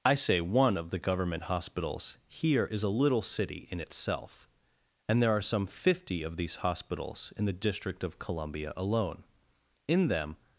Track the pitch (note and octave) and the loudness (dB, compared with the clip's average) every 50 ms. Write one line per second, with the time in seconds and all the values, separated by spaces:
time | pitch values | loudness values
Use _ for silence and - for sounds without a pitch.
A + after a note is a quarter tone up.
0 | _ C3+ C#3+ C3+ - - G2 F2 E2+ F2 G#2 B2+ C3+ B2 G2+ E2+ E2 E2+ F#2+ F2 | _ 4 2 4 4 4 4 4 2 2 4 4 6 6 4 0 -2 -4 -6 -2
1 | - F#2+ F#2 F2+ F#2 F2 E2+ D#2+ - - F#2 F2+ - - _ F2+ E2 D2+ - - | 0 0 0 2 0 0 -2 -4 -2 -2 -2 -2 -2 -4 _ -4 -2 -2 -4 -4
2 | - - - - _ _ - - - D#3+ C#3+ B2 G2+ - A2 G2+ G#2 G2+ G2 A#2 | -6 -8 -8 -12 _ _ -8 -2 2 2 4 4 2 2 0 -2 0 0 2 2
3 | C#3 D3 C3 A2+ G2+ - - - G2+ E2+ E2 D#2+ - - F#2 F2 - - - - | 4 4 2 2 0 -2 -2 -2 -2 -2 -4 -12 -10 -8 -6 -8 -4 -4 -4 -4
4 | - - F2 B1+ A1+ - - - - _ _ _ _ _ _ _ _ _ _ _ | -2 -2 -2 -2 -4 -12 -18 -20 -20 _ _ _ _ _ _ _ _ _ _ _
5 | _ - A2 A#2+ A#2+ A2+ G#2+ G#2+ G2 - - G#2 G2 F#2 - - - F#3 F3+ F3+ | _ 0 2 4 4 4 4 2 2 0 0 0 0 -2 -6 0 2 2 2 2
6 | - - F#2+ E2 D2+ E2 E2 E2+ F2 D#2+ - - - F#2 F2 - - _ F2 D#2 | -2 -6 -4 -4 -4 -4 -2 -2 -4 -4 -4 -2 0 0 0 -2 -4 _ -6 -4
7 | D2 - - - - - - - G#2 G2+ F#2+ F#2 - G#2+ F#2+ - - G2 F2 - | -4 -8 -8 -10 -12 -12 -4 -2 -2 -2 0 0 0 -2 -2 0 -4 -6 -4 -4
8 | - E2+ - - - - F2 E2 D#2 D2+ D2 D#2 D2+ D2+ - - F#2+ G2 A2 A2+ | -6 -6 -6 -8 -6 -4 -4 -4 -4 -4 -4 -6 -6 -6 -4 -4 -2 0 2 2
9 | G2+ E2 D#2 - - _ _ _ _ _ _ _ _ _ _ _ _ - E3 F#3 | 0 0 -4 -8 -16 _ _ _ _ _ _ _ _ _ _ _ _ 0 2 2
10 | F#3 C3+ F#2+ D#2+ D2+ D2+ D#2 - _ _ _ | 4 2 2 0 -2 -4 -8 -12 _ _ _